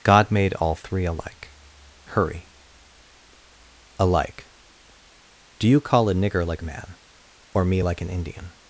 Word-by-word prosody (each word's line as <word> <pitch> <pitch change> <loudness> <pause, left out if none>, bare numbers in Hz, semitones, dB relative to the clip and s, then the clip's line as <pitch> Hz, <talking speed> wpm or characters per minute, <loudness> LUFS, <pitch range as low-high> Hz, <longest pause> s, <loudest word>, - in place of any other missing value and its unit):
"God 100 +1 +7
made 100 -2 +2
all 80 -1 0
three 90 +3 -5
alike, 80 -3 -8 0.5
Hurry." 85 +2 -2 1.5
"Alike! 90 -2 +1 1.1
Do 110 - +2
you 135 +5 +8
call 120 -7 +3
a 95 - +1
nigger 95 -1 +1
like 85 0 -6
man, 80 -4 -12 0.6
or 95 - +3
me 95 +1 +1
like 90 -1 -2
an 85 - -6
Indian?" 90 +1 -9
90 Hz, 130 wpm, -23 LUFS, 85-100 Hz, 1.5 s, you